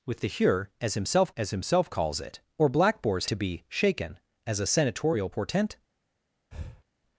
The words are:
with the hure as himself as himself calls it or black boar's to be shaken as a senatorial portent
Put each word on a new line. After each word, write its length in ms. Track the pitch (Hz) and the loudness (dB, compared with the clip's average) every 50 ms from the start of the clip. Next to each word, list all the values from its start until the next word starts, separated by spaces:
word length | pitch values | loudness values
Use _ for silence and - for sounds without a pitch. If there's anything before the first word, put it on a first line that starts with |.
| _ | _
with 160 | - 117 - | -6 -4 -4
the 60 | - | -4
hure 440 | 104 - - 226 160 98 92 98 - _ _ | -4 0 4 4 4 4 4 0 -6 _ _
as 140 | 120 113 - | -4 -2 -2
himself 360 | 107 98 - - 180 190 - _ | -2 -2 2 4 4 4 2 _
as 140 | - 110 - | -6 -4 -4
himself 380 | - 98 90 - 170 180 175 - | -4 -6 -2 2 2 2 2 0
calls 320 | - - 82 78 73 73 | -2 -2 -2 -2 -2 -6
it 200 | 67 - - - _ _ _ | -8 -10 -14 -16 _ _ _
or 120 | - 156 139 | 2 2 4
black 320 | 127 151 180 208 226 - | 4 4 4 4 2 0
boar's 260 | - 110 95 90 - - | -2 0 0 0 -2 -2
to 80 | 117 | -2
be 280 | 98 101 92 85 80 _ _ | -2 -2 -4 -4 -6 _ _
shaken 500 | - - - 202 - - 82 82 87 - _ _ _ _ _ | -2 2 2 2 2 0 -6 -8 -10 -16 _ _ _ _ _
as 140 | 113 107 98 | -4 -2 -2
a 60 | 101 | -2
senatorial 640 | 92 - 165 151 123 - - - 156 165 107 95 | 0 2 2 2 2 0 0 -2 0 0 0 -2
portent 500 | 90 - - 101 - - 185 214 208 - _ _ _ _ _ _ _ _ _ _ _ _ _ _ _ - - - - - - _ _ _ _ _ _ _ | -2 -4 -4 -4 -2 0 -2 -2 -2 -4 _ _ _ _ _ _ _ _ _ _ _ _ _ _ _ -12 -10 -10 -10 -12 -18 _ _ _ _ _ _ _